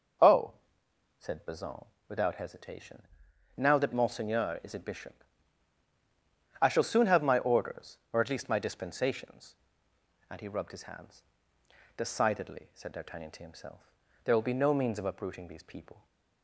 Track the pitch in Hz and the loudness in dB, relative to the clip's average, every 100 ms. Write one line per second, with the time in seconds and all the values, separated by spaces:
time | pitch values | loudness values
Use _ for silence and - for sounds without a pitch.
0 | _ _ 175 - - - _ _ _ _ | _ _ 8 8 0 -16 _ _ _ _
1 | _ _ - 80 - 80 90 - - _ | _ _ -10 -8 -8 -8 -10 -10 -18 _
2 | _ 107 92 - 87 - - 90 - - | _ -2 -2 -2 -12 -12 -14 -14 -16 -20
3 | _ - - _ _ - 135 147 131 120 | _ -20 -20 _ _ -2 2 2 2 2
4 | 120 - 107 113 95 82 - 98 95 95 | 0 -2 -2 -2 -2 -6 -10 -10 -10 -10
5 | - - _ _ _ _ _ _ _ _ | -14 -20 _ _ _ _ _ _ _ _
6 | _ _ _ _ _ - 131 - 151 226 | _ _ _ _ _ 2 4 4 4 4
7 | 214 175 143 127 127 120 - - - - | 6 6 6 2 4 2 2 -12 -16 -20
8 | _ 117 113 135 - 107 101 - 90 - | _ 0 0 -2 0 -2 -2 -6 -10 -2
9 | 131 - - - - _ _ _ _ _ | -2 -2 -12 -20 -20 _ _ _ _ _
10 | _ _ _ 98 104 101 87 98 - 87 | _ _ _ -12 -6 -6 -6 -12 -14 -16
11 | - - _ _ _ _ _ - - - | -18 -20 _ _ _ _ _ -20 -20 -8
12 | 117 - 110 104 92 80 - - - 82 | -8 2 2 2 -8 -12 -18 -14 -12 -10
13 | 78 85 80 - 85 - - - _ _ | -12 -12 -12 -14 -16 -14 -14 -16 _ _
14 | _ _ - 117 117 127 143 143 127 104 | _ _ 2 2 2 2 2 2 0 -2
15 | 95 90 95 90 85 80 - 90 - - | -4 -4 -8 -8 -14 -16 -14 -16 -16 -20
16 | _ _ _ _ | _ _ _ _